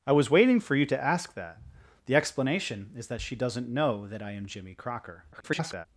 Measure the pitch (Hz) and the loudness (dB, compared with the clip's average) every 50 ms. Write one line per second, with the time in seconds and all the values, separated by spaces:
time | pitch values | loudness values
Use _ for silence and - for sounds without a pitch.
0 | _ 139 143 147 135 - 151 180 233 254 254 226 - - 143 139 143 - 135 131 | _ 6 4 4 6 6 6 8 8 8 6 4 2 2 2 2 2 2 0 0
1 | 127 139 170 175 - - _ 107 90 82 82 - - - - - - _ _ _ | 0 0 0 0 -2 -8 _ -12 -12 -12 -12 -18 -20 -20 -20 -20 -20 _ _ _
2 | _ - 131 147 147 - - - 131 135 160 190 - - 120 101 101 104 - 120 | _ 2 2 2 2 2 -4 -2 -2 0 0 -2 -4 -6 -8 -10 -10 -14 -14 -14
3 | 113 - 120 110 - - 131 107 127 123 - 123 123 120 120 143 151 139 110 101 | -10 -10 -8 -8 -8 -10 -4 -4 -4 -4 -4 -6 -6 -4 -2 0 0 0 0 -2
4 | 101 101 107 107 107 101 101 101 101 101 - 104 92 92 95 - - 123 120 113 | -6 -10 -12 -10 -10 -10 -10 -10 -10 -10 -12 -14 -14 -14 -16 -12 -10 -10 -10 -10
5 | - - 85 87 _ - - - - - 156 - 156 - - 90 82 _ _ | -12 -14 -18 -18 _ -20 -20 -20 -4 -4 -2 -2 -2 -6 -6 -10 -12 _ _